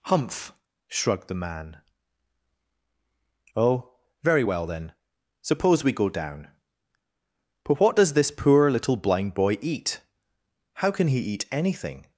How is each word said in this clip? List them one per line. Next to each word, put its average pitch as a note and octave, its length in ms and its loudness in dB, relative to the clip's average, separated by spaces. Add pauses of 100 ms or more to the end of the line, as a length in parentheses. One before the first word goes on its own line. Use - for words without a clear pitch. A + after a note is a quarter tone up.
"Humph!" - 500 -2 (340)
shrugged - 400 -2
the F#2 80 -6
man. D#2+ 460 -10 (1700)
"Oh, B2 380 0 (300)
very D#3 200 2
well, F2+ 260 -2
then. E2 260 -8 (480)
Suppose - 420 2
we C3+ 100 0
go G2+ 160 -2
down." D2+ 400 -8 (1120)
"But C#3+ 160 0
what - 180 4
does F#3 160 4
this C#3+ 180 2
poor C#3+ 400 4
little B2 260 0
blind G2 380 -2
boy G2+ 260 2
eat? - 400 -6 (720)
How G3 160 0
can F3+ 180 0
he C3 100 2
eat G#2 320 -4
anything?" C3+ 560 -6 (100)